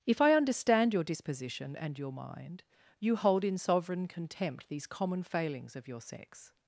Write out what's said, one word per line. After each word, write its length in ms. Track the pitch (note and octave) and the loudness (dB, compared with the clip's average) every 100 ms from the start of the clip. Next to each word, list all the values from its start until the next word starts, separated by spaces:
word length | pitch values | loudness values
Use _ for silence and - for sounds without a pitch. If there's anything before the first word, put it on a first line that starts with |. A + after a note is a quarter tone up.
If 140 | - A3+ | 0 4
I 140 | D4 | 6
understand 600 | D#4 C#4 B3 - A3 A#3 | 6 4 0 4 4 6
your 100 | G3+ | 2
disposition 720 | D#3+ D#3 - C3+ B2+ - C#3 | 0 -4 -4 -6 -6 -8 -8
and 240 | C#3 D#3 C#3+ | -8 -8 -6
your 120 | C#3 | -8
mind, 520 | C3 C3 - C3+ F3+ _ _ _ _ | -8 -10 -12 -12 -14 _ _ _ _
you 160 | G#3+ | 0
hold 280 | A3 G#3 F#3+ | 4 4 4
in 140 | G3 | 2
sovereign 520 | F#3 - F3+ F3 F3+ F3+ | 0 2 2 2 -4 -4
contempt 640 | - E3 - F3 B2 - | -8 -10 -4 -6 -6 -10
these 180 | D3 - | -10 -10
common 360 | - F#3 F#3 | -4 -2 -2
failings 520 | F3 E3+ D#3+ C3 A#2+ | -2 -2 -2 -4 -10
of 120 | C3 B2 | -12 -10
your 140 | A#2 | -12
sex." 520 | - - - - - _ | -12 -16 -16 -20 -20 _